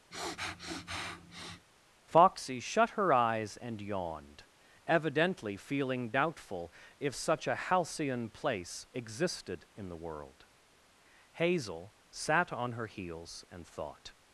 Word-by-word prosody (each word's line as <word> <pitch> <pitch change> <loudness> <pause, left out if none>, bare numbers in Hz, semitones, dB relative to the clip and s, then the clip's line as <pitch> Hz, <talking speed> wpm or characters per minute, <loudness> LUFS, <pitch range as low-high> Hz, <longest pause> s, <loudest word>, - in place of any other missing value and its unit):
Foxy 160 -6 +7
shut 225 - +3
her 200 -4 +5
eyes 115 -4 +3
and 115 -4 -9
yawned, 80 -8 -7 0.4
evidently 160 - +2
feeling 130 -1 -2
doubtful 135 - -1 0.3
if 140 -2 -2
such 160 +4 0
a - - +2
halcyon 145 -9 0
place 90 -4 -4
existed 130 +9 -4
in 100 -4 -11
the 85 -1 -12
world. 75 -5 -12 0.9
Hazel 160 - -1 0.2
sat 175 +2 +2
on 120 +1 -3
her 115 -1 -6
heels 85 -5 -11
and - - -15
thought. - - -11
120 Hz, 105 wpm, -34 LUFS, 95-160 Hz, 0.9 s, Foxy